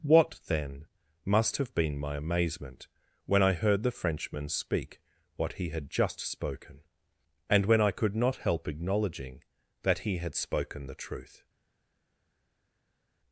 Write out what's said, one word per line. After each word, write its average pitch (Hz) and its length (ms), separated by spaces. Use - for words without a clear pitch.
What, 156 460
then, 71 400
must 104 320
have - 180
been 76 220
my 73 200
amazement 78 720
when 98 180
I 95 100
heard 104 300
the 123 80
Frenchman 78 580
speak - 520
what 80 180
he 90 160
had 78 200
just - 300
spoken, 69 600
and 101 160
when 110 160
I 104 100
could 101 240
not 120 220
help 85 300
acknowledging 80 760
that 92 160
he 98 180
had 82 180
spoken 71 520
the 65 80
truth. - 480